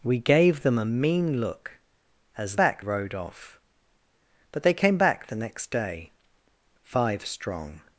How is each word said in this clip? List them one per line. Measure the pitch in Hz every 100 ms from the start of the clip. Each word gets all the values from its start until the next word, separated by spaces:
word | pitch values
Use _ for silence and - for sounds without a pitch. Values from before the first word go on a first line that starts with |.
We | 123 123
gave | 117 147 175 151
them | 139 117
a |
mean | 110 120 147 175 170 131
look | 104 - - - _ _ _ _ _
as | - 104 98
back | 175 -
rode | 101 101 98
off, | 98 85 - - _ _ _ _ _ _ _ _ _ _
but | 151
they | 180
came | 175 196 185
back | 185 - -
the |
next | 110 113 - -
day, | 120 104 82 78 _ _ _ _ _ _ _
five | _ 127 117 101
strong. | - - - 87 76 78 _